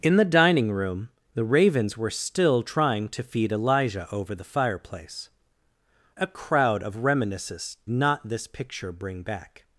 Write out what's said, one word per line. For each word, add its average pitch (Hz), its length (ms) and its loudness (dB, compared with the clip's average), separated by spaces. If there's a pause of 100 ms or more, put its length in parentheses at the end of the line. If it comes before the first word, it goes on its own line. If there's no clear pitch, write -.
In 165 120 4
the 208 100 6
dining 165 460 4
room 98 380 -4 (260)
the 117 80 -2
ravens 131 540 2
were 110 120 -4
still 135 540 2
trying 117 460 -2
to - 140 -8
feed 110 280 -2
Elijah 110 600 0
over 101 220 -6
the 87 100 -12
fireplace; 95 880 -6 (920)
a 190 40 0
crowd 123 560 2
of 107 220 -6
reminiscences 104 760 -2 (120)
not 139 380 0
this 110 200 -6
picture - 440 -10
bring 92 320 -10
back! 95 420 -10 (140)